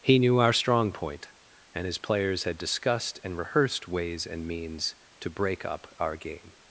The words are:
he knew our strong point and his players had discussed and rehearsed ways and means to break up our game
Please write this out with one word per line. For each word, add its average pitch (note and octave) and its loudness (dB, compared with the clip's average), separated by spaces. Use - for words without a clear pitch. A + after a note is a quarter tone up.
he C3 8
knew B2 6
our A#2+ 6
strong A#2 2
point D2 -8
and E2+ -4
his F2+ -4
players G2 0
had F2 -2
discussed - -2
and F2+ -6
rehearsed B2+ 0
ways E2+ -4
and E2 -8
means E2 -6
to - -6
break F#2+ -2
up - -8
our D#2+ -2
game D#2+ -12